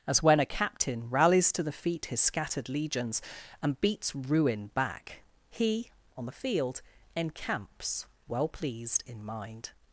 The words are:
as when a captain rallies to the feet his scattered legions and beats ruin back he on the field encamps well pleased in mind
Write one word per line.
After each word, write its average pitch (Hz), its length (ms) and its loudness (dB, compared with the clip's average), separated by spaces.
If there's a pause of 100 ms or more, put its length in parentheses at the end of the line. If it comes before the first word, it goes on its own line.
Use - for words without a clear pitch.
as 147 160 2
when 156 160 10
a 139 60 4
captain 117 640 -4
rallies 170 440 6
to 170 100 -2
the 151 80 -2
feet 170 340 -4
his 151 140 -4
scattered - 500 -2
legions 131 520 -2 (400)
and 147 200 0
beats - 340 0
ruin 131 580 2
back - 480 -4 (280)
he 226 420 0 (260)
on 120 80 -8
the 123 60 -8
field 156 500 -2 (340)
encamps - 920 -6 (200)
well 127 220 0
pleased 120 580 -4
in 110 180 -12
mind 110 460 -8 (220)